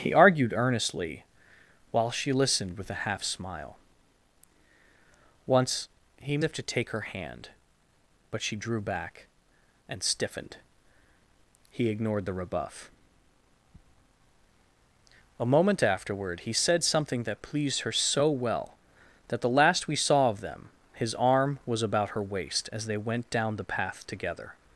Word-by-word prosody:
He - - -1
argued 145 - +9
earnestly, 120 -1 -1 0.7
while 115 +1 +2
she 140 +2 -1
listened 125 -9 +2
with 95 0 -12
a - - -6
half - - -3
smile. - - -6 1.7
Once, 130 0 +2 0.3
he 145 +2 -3
if 160 -1 0
to - - -6
take 120 -2 -3
her 110 -2 -5
hand 65 -10 -11 0.8
but - - -7
she 110 - -2
drew 110 +1 -4
back 100 - -7 0.7
and - - -9
stiffened. - - -2 1.1
He 120 -2 -1
ignored 105 -2 -2
the 100 - -5
rebuff. 90 -1 -7 2.5
A 120 - -2
moment 165 +10 +4
afterward 95 -2 -1
he 115 - -6
said 170 +8 +4
something 145 -6 +2
that 110 -2 -6
pleased 145 -3 -2
her 115 - -4
so 145 +6 +4
well 125 -6 -2 0.5
that - - -4
the 125 - +1
last 145 +8 +5
we 155 - -2
saw 140 -2 +5
of 105 -2 -5
them - - -12 0.3
his 120 -1 -3
arm 135 +2 +3
was 115 -2 -2
about 105 -2 0
her 105 - -4
waist 100 0 -3
as 110 0 -7
they 105 -1 -2
went 115 +3 -5
down 110 -2 -1
the - - -8
path - - -4
together. - - -8
115 Hz, 140 wpm, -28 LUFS, 105-135 Hz, 2.5 s, argued